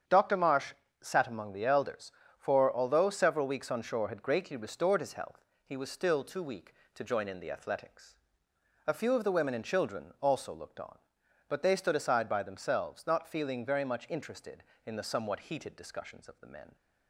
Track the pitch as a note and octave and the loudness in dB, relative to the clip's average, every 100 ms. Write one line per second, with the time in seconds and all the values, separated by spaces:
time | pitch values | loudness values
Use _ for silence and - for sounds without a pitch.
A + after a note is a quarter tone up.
0 | _ F#3 G3 F#3+ E3+ C#3 - - _ _ | _ 6 6 4 6 4 2 -16 _ _
1 | - D3 B2+ A2+ G#2+ G2 A#2 C#3+ C3 - | 0 2 2 -4 -8 -2 4 4 2 -8
2 | - _ - _ - C3+ C3+ A#2 B2+ D3 | -18 _ -20 _ 2 4 4 2 2 4
3 | G3 G3 F3 D3+ C3+ C3+ - B2 - A#2+ | 2 4 2 2 -2 -4 -4 -6 -2 -2
4 | G#2 G#2+ - D#3+ F3+ C3 G#2+ - F3 G3 | -2 -4 0 0 0 -10 -10 0 2 2
5 | C3+ - - - _ _ _ C3+ C3+ - | 0 -8 -10 -12 _ _ _ -10 -8 -2
6 | F#3 D3+ C3 F#3+ D#3 G2+ - _ _ - | 2 2 0 -8 -6 -10 -12 _ _ -14
7 | A2+ A#2 G#2 F#2 E2 C#2 - G2+ - - | -2 -2 -2 -6 -8 -8 -4 -6 -6 -20
8 | - _ _ _ _ _ _ _ - D3+ | -20 _ _ _ _ _ _ _ -4 -2
9 | A#3 B3+ G#3 F3+ C#3+ A#2+ - F#3+ C#3+ G2 | 0 2 2 2 2 -2 0 0 0 -4
10 | D2 - C#3 C3 - D#2+ D2+ - - - | -14 -2 0 0 -2 -12 -12 -12 -14 -16
11 | _ _ _ _ _ C#3+ F#3 F#3+ F#3 D3+ | _ _ _ _ _ 0 2 2 2 0
12 | - A#2+ G#2+ G#2 F#2+ G2 - A#2+ E2 - | 2 2 2 -2 -2 -8 -2 0 -2 -8
13 | - D#3+ - D#3+ C#3+ B2 A#2 C#3+ C#3 A#2+ | -2 -2 -2 -6 -4 -4 -2 -2 -2 -6
14 | - D#3 - G2+ - C#2+ _ _ - G#2+ | -4 -8 -8 -14 -16 -18 _ _ -8 -8
15 | G2+ B2+ G#2+ G2 - D#3 - - E2+ - | -4 -4 -2 -6 -6 -10 -10 -14 -12 -12
16 | - - - - A#1+ C#2+ - _ _ _ | -12 -18 -20 -20 -18 -18 -18 _ _ _